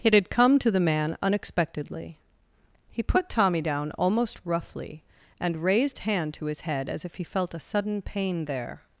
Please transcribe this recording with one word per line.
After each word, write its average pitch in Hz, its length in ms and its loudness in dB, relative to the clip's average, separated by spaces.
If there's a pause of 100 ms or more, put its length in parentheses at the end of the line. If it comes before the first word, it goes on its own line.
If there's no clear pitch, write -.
It 214 100 6
had 208 160 4
come 254 300 6
to 240 120 4
the 190 80 2
man 156 420 2
unexpectedly. 165 960 -2 (760)
He 233 120 -4
put - 260 0
Tommy 180 320 2
down 147 300 -2
almost 220 520 0
roughly, - 600 -6 (360)
and 165 240 -2
raised 214 360 2
hand 175 360 -2
to 156 120 -8
his 151 160 -4
head 139 260 -4
as 160 160 -6
if 175 120 -10
he 180 80 -6
felt 185 300 -4
a 165 60 -8
sudden 208 420 -2
pain 185 420 -2
there. 131 380 -6 (180)